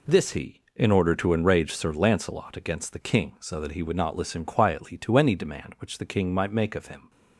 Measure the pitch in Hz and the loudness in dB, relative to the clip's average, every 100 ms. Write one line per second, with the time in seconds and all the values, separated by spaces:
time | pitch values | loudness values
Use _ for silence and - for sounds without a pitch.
0 | - 180 - - 65 - _ - 110 98 | 4 2 2 -6 -6 -12 _ 0 4 6
1 | 85 82 90 82 87 87 80 - 82 76 | 6 2 2 4 4 4 2 -4 -4 2
2 | 107 101 - 104 - - - 80 - - | 2 2 -2 -10 -12 -10 -6 -6 -8 -12
3 | - 117 78 - - 80 76 76 80 85 | -2 -2 -2 -12 -10 -8 -6 -6 -4 -2
4 | 82 - 82 85 80 - 104 76 - 85 | -2 -2 -6 -8 -4 2 2 0 -10 -10
5 | - 120 151 90 82 73 - - - - | 2 4 4 0 -4 -10 -14 -16 -14 -10
6 | - - 92 92 98 110 107 85 - - | -4 -2 0 0 0 0 -2 -4 -12 -20
7 | - _ _ | -20 _ _